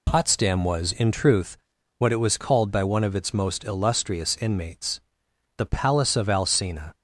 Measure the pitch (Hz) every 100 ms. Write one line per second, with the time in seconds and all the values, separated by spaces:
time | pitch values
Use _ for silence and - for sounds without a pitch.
0 | - 160 - - 101 92 90 85 87 -
1 | 113 - 147 104 85 - _ _ _ _
2 | 120 113 113 - - 127 104 104 98 104
3 | 107 98 - 104 95 - - 95 107 -
4 | - 87 80 - 113 98 82 - - -
5 | _ _ _ _ _ - - - 135 143
6 | 135 123 104 98 95 - 95 80 80 -